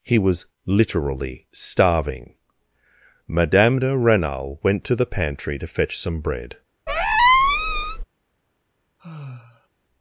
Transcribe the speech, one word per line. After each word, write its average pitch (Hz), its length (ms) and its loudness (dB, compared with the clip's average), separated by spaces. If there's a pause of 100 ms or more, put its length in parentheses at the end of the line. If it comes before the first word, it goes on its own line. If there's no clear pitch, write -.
He 120 160 2
was 95 280 0 (180)
literally 69 840 -2
starving. 76 840 0 (920)
Madame 95 520 4
de 131 160 -2
Renal 76 640 0
went 101 220 0
to 123 120 0
the 120 100 0
pantry 73 520 -4
to 80 100 -8
fetch - 300 -2
some 85 220 -4
bread. 64 380 -8 (3500)